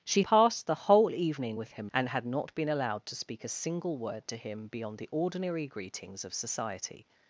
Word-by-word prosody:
She 200 - +5
passed 225 +4 +6
the 160 0 -1
whole 210 +2 +9
evening 140 -10 -2
with 115 0 -8
him 105 -2 -9
and 130 0 +3
had 125 -2 -2
not 135 +5 -3
been 155 -1 -1
allowed 130 -8 -1
to - - -6
speak - - -8
a - - -3
single 170 0 -3
word 115 -3 -7
to 115 - -5
him 110 -2 -9
beyond 110 -1 -8
the - - -10
ordinary 170 -1 -2
greetings 95 -4 -9
of - - -10
society. - - -4
140 Hz, 205 wpm, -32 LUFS, 110-170 Hz, -, whole